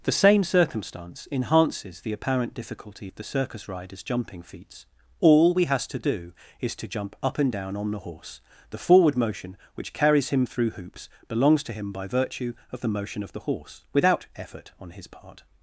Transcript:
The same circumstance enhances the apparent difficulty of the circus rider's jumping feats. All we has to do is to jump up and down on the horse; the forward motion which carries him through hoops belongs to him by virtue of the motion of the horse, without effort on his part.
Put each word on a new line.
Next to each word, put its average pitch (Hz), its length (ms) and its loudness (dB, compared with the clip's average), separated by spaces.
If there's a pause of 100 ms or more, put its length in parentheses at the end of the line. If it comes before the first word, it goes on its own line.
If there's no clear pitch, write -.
The - 80 0
same 202 320 6
circumstance 101 880 -2
enhances 131 680 0
the 107 120 -6
apparent 127 420 -4
difficulty 110 520 -12
of 95 120 -12
the 110 80 -12
circus 131 420 -6
rider's 92 380 -10
jumping 117 380 -4
feats. - 440 -18 (320)
All 160 340 8
we 180 120 2
has 135 240 -2
to 131 100 -6
do 92 340 -4 (280)
is 120 160 -4
to 113 100 -10
jump 101 340 -6
up 135 160 -2
and 139 140 2
down 98 240 -6
on 104 160 -4
the 104 80 -6
horse; - 420 -14 (300)
the 110 80 -10
forward 170 380 6
motion 107 400 -2 (180)
which - 180 -8
carries 151 360 4
him 131 180 2
through 117 280 -2
hoops - 360 -14 (220)
belongs 139 340 2
to 110 100 -10
him 101 200 -8
by 95 160 -8
virtue 123 460 -4 (180)
of 123 80 -10
the 117 80 -2
motion 104 340 -4
of 98 120 -10
the - 120 -10
horse, - 460 -8
without 175 420 2
effort - 460 -14
on 90 100 -14
his 95 160 -14
part. - 380 -20 (180)